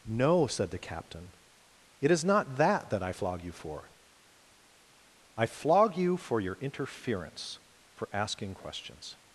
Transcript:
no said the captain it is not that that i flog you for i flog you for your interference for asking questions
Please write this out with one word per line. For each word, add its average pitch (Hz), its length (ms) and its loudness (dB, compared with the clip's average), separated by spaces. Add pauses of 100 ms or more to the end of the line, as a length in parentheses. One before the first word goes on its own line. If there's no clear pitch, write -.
no 131 420 4
said 95 240 -2
the 90 80 -8
captain 82 520 -12 (680)
it 143 120 4
is 165 140 4
not 180 320 2
that 175 320 4
that 101 140 0
i 92 100 -2
flog 90 320 -4
you 87 80 -8
for 76 400 -12 (1500)
i 113 80 4
flog 180 500 4
you 180 220 2
for 117 240 0
your 95 180 -4
interference - 1000 -6 (360)
for - 180 -8
asking 101 420 -4
questions - 640 -14 (180)